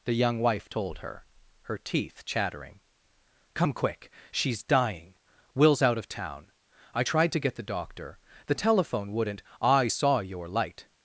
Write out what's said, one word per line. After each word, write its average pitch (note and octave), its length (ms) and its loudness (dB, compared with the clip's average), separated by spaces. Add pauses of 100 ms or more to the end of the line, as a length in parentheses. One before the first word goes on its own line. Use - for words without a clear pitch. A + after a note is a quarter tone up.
The B2 80 0
Young A#2+ 260 2
Wife A2+ 280 0
told F#2+ 320 -4
her, - 260 -12 (380)
her G#2+ 140 -6
teeth - 480 -6
chattering: E2 540 -4 (720)
"Come D#3 200 0
quick! - 360 -4 (220)
She's A#2+ 320 -4
dying! G2+ 500 0 (400)
Will's D3 280 6
out A#2+ 160 4
of A2 100 -8
town. D#2 440 -10 (420)
I B2 100 -2
tried D#3+ 320 2
to D#3 60 0
get C3 160 0
the A2+ 80 -10
doctor. F2 540 -8 (300)
The - 80 2
telephone D3+ 580 2
wouldn't G#2 300 -2 (180)
I C3 280 4
saw C3+ 340 2
your F#2 280 -6
light! F#2+ 380 -4 (200)